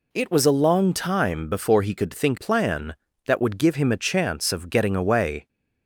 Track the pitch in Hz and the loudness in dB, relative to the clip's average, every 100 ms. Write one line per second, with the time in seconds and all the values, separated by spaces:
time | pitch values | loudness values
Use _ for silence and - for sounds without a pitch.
0 | _ - 247 156 143 139 156 180 196 170 | _ -6 0 4 4 4 4 4 2 0
1 | 175 190 117 80 78 98 - 107 101 95 | -2 0 0 -2 -4 -4 4 4 2 -2
2 | 90 - 147 123 - 226 147 76 76 - | -4 -2 -2 -2 -2 0 0 -2 -6 -12
3 | _ _ - 131 117 98 160 147 135 110 | _ _ -2 0 0 0 0 2 -2 0
4 | - 190 147 78 - 90 85 117 104 95 | -2 -2 -2 -4 -4 -6 -2 -2 0 0
5 | 90 117 85 73 _ _ _ _ | 0 0 0 -6 _ _ _ _